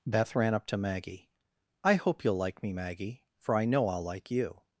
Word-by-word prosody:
Beth 110 -3 +1
ran 110 -3 +4
up 105 0 -2
to 105 - -2
Maggie. 95 -2 -5 0.5
"I 195 +1 +8
hope 180 -3 +1
you'll 95 -1 +2
like 95 0 -4
me, 105 -3 -3
Maggie, 90 +6 -7
for 110 - 0
I 110 +1 +3
know 130 +1 +4
I'll 90 -2 -2
like 90 +5 -8
you." 125 0 -1
105 Hz, 215 wpm, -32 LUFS, 95-120 Hz, 0.5 s, I